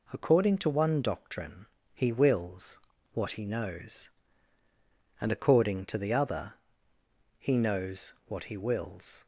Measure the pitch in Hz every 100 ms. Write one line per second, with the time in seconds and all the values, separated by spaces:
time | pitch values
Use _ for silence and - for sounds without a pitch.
0 | _ - - 165 202 190 156 143 160 156
1 | 117 92 _ - 82 90 95 _ _ -
2 | 123 113 143 101 87 92 - - _ _
3 | _ - 101 - 101 113 104 87 95 -
4 | - _ _ _ _ _ _ _ _ _
5 | _ _ 110 107 - 127 104 95 95 104
6 | 101 123 139 78 76 - _ _ _ _
7 | _ _ _ _ - 127 113 98 95 95
8 | - - _ 95 - 104 107 113 80 90
9 | - -